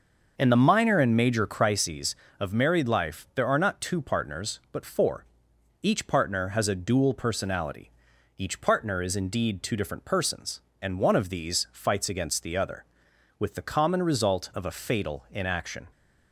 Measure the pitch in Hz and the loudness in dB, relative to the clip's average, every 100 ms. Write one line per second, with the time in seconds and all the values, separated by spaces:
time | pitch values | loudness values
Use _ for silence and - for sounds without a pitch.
0 | _ _ _ - 131 120 139 208 233 196 | _ _ _ 0 4 8 8 6 6 4
1 | 127 113 123 117 98 - 110 104 - 73 | 6 6 4 2 -2 2 2 2 -2 -4
2 | 73 - - _ 98 110 143 175 123 107 | -8 -8 -18 _ -2 2 2 2 2 0
3 | 80 - - - 120 139 190 - - 175 | 0 -6 -8 -2 0 2 0 -2 -4 -4
4 | - 90 65 73 104 - _ - - - | -2 -2 -2 -6 -8 -10 _ -10 -6 0
5 | 143 64 _ _ _ _ _ _ 190 220 | 0 0 _ _ _ _ _ _ -2 -2
6 | - 143 87 95 92 98 95 95 90 127 | 0 0 2 -2 -2 0 0 -2 0 2
7 | 135 127 120 - 98 92 76 - 50 _ | 2 0 -4 -2 -2 -2 -4 -8 -18 _
8 | _ _ _ - 95 - - 220 110 92 | _ _ _ -10 -8 -2 2 2 0 -2
9 | 90 101 95 117 113 98 - 107 98 - | -2 -2 -2 0 -2 -2 -4 -4 -4 -6
10 | - 190 - - - - _ _ 98 92 | -2 0 0 -6 -10 -14 _ _ -6 0
11 | 135 202 90 90 82 87 - - - 104 | 2 2 0 -6 -4 -4 -6 -4 -2 -2
12 | - 92 80 - 82 87 - - _ _ | -2 -4 -4 -6 -4 -4 -4 -6 _ _
13 | _ _ _ _ 101 - - - 156 180 | _ _ _ _ -4 -4 -4 0 0 0
14 | 170 131 107 92 - - 87 - - 117 | 0 2 2 0 -4 -8 -8 -10 -4 -4
15 | 80 71 - - 92 87 - - - _ | -2 -8 -10 -6 -4 -4 -6 -14 -14 _
16 | _ _ _ | _ _ _